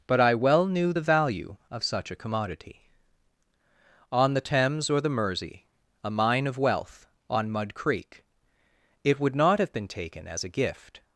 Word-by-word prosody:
But 125 0 +3
I 120 -1 +7
well 140 +9 +5
knew 175 -2 0
the 170 -1 -1
value 150 - +1
of - - -10
such - - -2
a - - -8
commodity. 110 -2 -7 1.3
On 130 +2 +4
the 135 - +1
Thames 140 +2 +1
or 145 -1 +2
the 155 - 0
Mersey, 105 - -4 0.4
a 105 - -5
mine 115 +5 +2
of 135 -1 -5
wealth 135 -1 -1 0.2
on 110 0 -1
Mud 105 -1 -4
Creek, - - -4 0.8
it 140 -1 +3
would 140 -1 0
not 170 +8 +5
have 190 -6 0
been 105 -3 -6
taken 85 -3 -10
as - - -5
a - - -9
gift! - - -4
135 Hz, 170 wpm, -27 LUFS, 110-150 Hz, 1.3 s, I